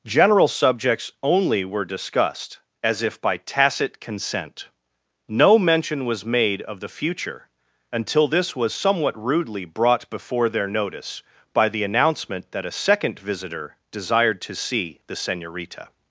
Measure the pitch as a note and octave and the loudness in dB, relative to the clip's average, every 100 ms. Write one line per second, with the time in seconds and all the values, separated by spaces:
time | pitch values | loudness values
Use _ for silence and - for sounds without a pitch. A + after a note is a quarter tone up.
0 | A2 A#2+ G3 G#3 D3+ - C3+ B2 B2+ A2+ | 0 4 6 6 4 4 2 2 0 0
1 | - _ C#3 F#3 F3 G#2+ F#2+ G2+ F2+ F#2+ | -4 _ 0 2 2 0 0 -4 -4 -6
2 | - B2+ F#2 - - - _ _ A2+ G#2+ | -2 0 0 -2 -16 -18 _ _ -4 -2
3 | A2 - G#2+ F#2 - - C#3 - C#3 - | -4 -2 -2 -2 -4 2 2 2 -4 -4
4 | - G#2 - G2+ D#2 - - _ _ _ | -10 -8 -4 -6 -6 -14 -20 _ _ _
5 | _ _ - A2 D#3+ A3 F3 E3 D#3 C#3+ | _ _ -6 4 6 8 6 2 0 -4
6 | B2 A2 A2+ B2 A2 G2 - G2 G#2 - | -2 -4 0 2 2 -2 -6 -10 -10 -6
7 | D#3 F3 - B1+ _ _ _ _ _ A#2 | -6 -4 -8 -10 _ _ _ _ _ -6
8 | A2 D3+ D3 D#3+ F3+ C3 A2+ - G3 G3 | 0 2 4 2 0 -2 -2 0 0 2
9 | C#3+ G#2+ A2+ D#3 C#3 G#2 F2 A2 A#2+ B2 | 0 -2 -2 -2 -2 -8 -8 0 2 2
10 | - G#2+ - B2 A#2 G#2+ G2 G#2+ G2+ D2+ | -2 -12 -6 0 0 0 -2 -2 -4 -6
11 | - - _ _ _ A#2+ A2 G#2 G2+ A2+ | -12 -14 _ _ _ 2 2 2 -2 2
12 | D3+ D#3 - F#2+ - G2+ F2+ - - G3+ | 2 0 -6 -8 -6 -8 -8 -4 2 2
13 | C3+ A2 G2 F#2 F2+ D#2+ D2+ _ _ G#2+ | 2 -4 -6 -6 -6 -8 -10 _ _ -10
14 | F#2 A#2 A#2 G2 - F#2 - A#2+ E2+ - | 0 2 2 0 -8 -10 -6 -4 -6 -12
15 | _ F#2+ - F2+ E2 F2 F2 - - _ | _ -8 -6 -6 -6 -10 -12 -16 -20 _
16 | _ | _